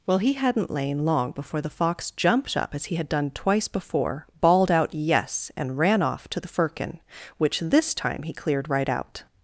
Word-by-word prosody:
Well, 185 0 +3
he 245 +8 +2
hadn't 250 -7 0
lain 140 +1 -2
long 150 -6 +1
before 145 +2 -5
the 155 - -5
Fox 170 +2 -2
jumped 260 +4 +2
up - - -3
as 145 +2 -4
he 170 - -4
had 165 -3 -3
done 145 -2 -1
twice 200 +6 +1
before, 160 -5 -3
bawled 180 +2 +6
out 165 -1 +3
"yes" 155 +1 0
and 130 -2 -5
ran 190 +6 +4
off - - -2
to - - -3
the 180 - -12
firkin, 165 0 -3 0.4
which 150 -2 +1
this 305 - +3
time - - -3
he 160 +2 -7
cleared 145 0 -2
right 135 0 +1
out. - - -4
160 Hz, 205 wpm, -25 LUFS, 145-190 Hz, 0.4 s, bawled